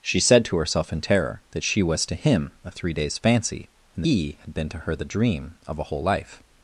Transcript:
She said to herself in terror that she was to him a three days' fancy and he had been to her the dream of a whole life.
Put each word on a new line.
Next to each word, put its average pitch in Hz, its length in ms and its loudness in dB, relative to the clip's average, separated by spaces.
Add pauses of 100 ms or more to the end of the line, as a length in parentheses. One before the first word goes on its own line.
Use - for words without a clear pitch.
She - 160 0
said 120 260 8
to 92 120 -2
herself 80 340 -2
in 82 80 -4
terror 80 520 0
that - 120 -6
she - 200 0
was 80 240 0
to - 80 -4
him 90 380 2 (100)
a 90 80 -12
three 85 220 -6
days' 73 260 -4
fancy 113 500 0 (260)
and 82 80 -6
he 87 380 0
had 78 120 -14
been 78 140 -4
to - 100 -8
her 80 160 -4
the 76 100 -6
dream 80 640 -2
of 76 140 -6
a 73 100 -8
whole 71 140 -4
life. 90 400 -2 (200)